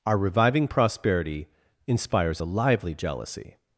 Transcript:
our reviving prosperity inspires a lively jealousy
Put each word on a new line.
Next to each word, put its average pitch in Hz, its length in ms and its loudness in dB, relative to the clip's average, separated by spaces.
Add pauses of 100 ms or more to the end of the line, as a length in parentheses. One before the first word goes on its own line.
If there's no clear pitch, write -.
our 107 140 2
reviving 113 500 2
prosperity 87 800 0 (380)
inspires 90 560 0
a 82 60 -2
lively 101 500 0
jealousy 69 640 -8 (200)